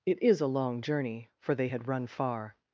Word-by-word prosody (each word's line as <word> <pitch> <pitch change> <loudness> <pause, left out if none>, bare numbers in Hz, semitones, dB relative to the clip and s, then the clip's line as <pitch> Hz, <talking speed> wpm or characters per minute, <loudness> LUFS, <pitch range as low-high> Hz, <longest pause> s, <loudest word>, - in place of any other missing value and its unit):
It 185 -1 +2
is 225 -8 +6
a 145 - +3
long 130 -3 0
journey, 115 -5 -2
for 150 - +1
they 130 -2 +1
had 125 -2 -4
run 130 -2 -1
far. 115 -4 -4
130 Hz, 220 wpm, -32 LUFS, 120-140 Hz, -, is